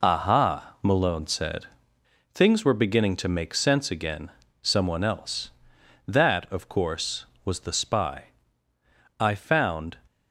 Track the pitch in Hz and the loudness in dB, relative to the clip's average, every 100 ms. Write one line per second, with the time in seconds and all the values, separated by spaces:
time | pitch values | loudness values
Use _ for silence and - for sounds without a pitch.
0 | 95 85 90 127 113 71 - _ 101 95 | 2 2 2 2 2 -2 -12 _ 0 2
1 | 92 82 80 - 78 82 - _ _ _ | 2 -2 -6 -6 -6 -8 -12 _ _ _
2 | _ _ _ - 190 220 143 110 110 113 | _ _ _ 2 4 4 2 2 2 2
3 | 104 90 95 87 82 - 143 139 - 82 | 2 0 -2 -2 -2 -2 2 2 0 -6
4 | 80 78 78 - _ _ - 104 92 85 | -6 -6 -12 -18 _ _ 0 2 2 0
5 | 104 87 - - - _ - _ - _ | -2 -2 -8 -10 -10 _ -20 _ -20 _
6 | - 123 160 90 - 95 - - 85 82 | -2 2 4 2 -4 -10 -4 -2 -2 -2
7 | - - - _ - 90 - - - 110 | -6 -8 -14 _ -6 -6 -4 -6 -2 -2
8 | 82 65 - _ _ _ _ _ _ _ | -2 -6 -20 _ _ _ _ _ _ _
9 | _ _ 107 101 - 160 113 80 80 - | _ _ -2 -2 0 2 2 -2 -8 -12
10 | _ _ _ | _ _ _